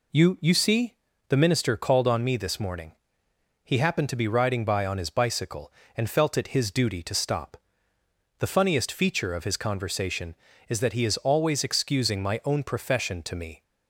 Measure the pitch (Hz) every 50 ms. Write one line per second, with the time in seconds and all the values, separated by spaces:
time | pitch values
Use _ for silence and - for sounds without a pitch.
0 | _ _ - 143 165 180 185 - - 160 180 - - - 214 233 247 220 _ _
1 | _ _ _ _ _ _ 139 135 156 175 165 - - - 117 - - - 135 131
2 | 123 123 117 113 120 131 127 113 - - - - 110 95 90 85 80 80 _ _
3 | _ _ _ _ _ _ _ _ _ _ _ _ _ - 147 117 143 170 - -
4 | 147 131 - 117 117 104 107 120 123 127 127 120 110 107 104 101 101 95 98 95
5 | 87 - _ 123 120 117 - - 95 - - 73 71 - _ _ - _ _ -
6 | 113 110 - 156 151 147 - 131 113 - - 139 120 101 - 131 127 113 95 87
7 | 82 - 101 - - - 107 85 69 _ - - _ _ _ _ _ _ _ _
8 | _ _ _ _ _ _ _ _ - - - 190 196 190 165 127 - - - -
9 | 185 190 - - - 92 87 87 - 104 95 - - 110 101 95 98 90 - -
10 | 98 92 - - 90 85 82 _ _ _ _ _ _ _ 123 101 123 117 110 123
11 | 117 107 101 - - 135 143 160 160 160 151 131 - 123 - - - - 143 135
12 | 120 107 104 95 95 98 107 117 _ 143 143 147 135 - - 113 - - 135 117
13 | - - - 87 82 - 92 87 85 82 78 _ _ _ _ _ _